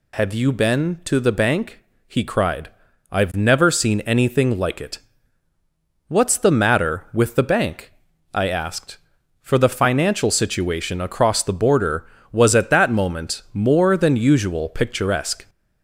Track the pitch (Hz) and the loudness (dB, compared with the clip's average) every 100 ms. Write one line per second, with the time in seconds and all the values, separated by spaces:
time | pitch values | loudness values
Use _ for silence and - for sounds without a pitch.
0 | _ - 101 110 131 113 110 127 165 170 | _ -4 -4 0 -2 0 0 0 -2 -6
1 | - 135 123 107 110 160 226 - _ _ | -2 0 0 0 0 0 -4 -14 _ _
2 | _ 127 104 - 92 73 82 _ _ _ | _ -4 -2 0 0 -2 -10 _ _ _
3 | _ 95 95 98 107 135 170 - 117 104 | _ -2 -2 0 2 4 2 2 0 -2
4 | 113 117 123 - 131 98 87 - 71 - | 0 0 0 0 0 -2 -4 -6 -14 -16
5 | _ _ _ _ _ _ _ _ _ _ | _ _ _ _ _ _ _ _ _ _
6 | _ 175 247 - 202 131 104 117 82 80 | _ -2 0 2 2 4 2 2 0 -4
7 | - 110 120 - 131 208 120 - - _ | -6 -2 0 0 0 -2 -2 -8 -20 _
8 | _ _ _ 104 95 87 80 - - - | _ _ _ -4 -2 -2 -6 -10 -16 -20
9 | _ _ _ _ - 131 127 - 123 127 | _ _ _ _ -2 2 2 2 0 2
10 | 180 208 113 - 110 - 87 82 - 90 | 0 0 -2 0 -2 -2 -4 -4 -6 -6
11 | 90 - 117 107 - 90 113 143 87 80 | -8 0 0 0 -4 0 2 2 0 -4
12 | - _ _ 107 117 117 104 156 180 107 | -8 _ _ 2 4 4 4 2 2 0
13 | 92 82 80 - - 98 110 151 185 190 | -2 -4 -8 -12 -8 -2 2 2 2 2
14 | 160 123 120 147 101 82 78 - - - | 2 2 2 2 0 -4 -6 -4 -4 -2
15 | 95 92 - - - _ _ _ | -2 -2 -4 -10 -12 _ _ _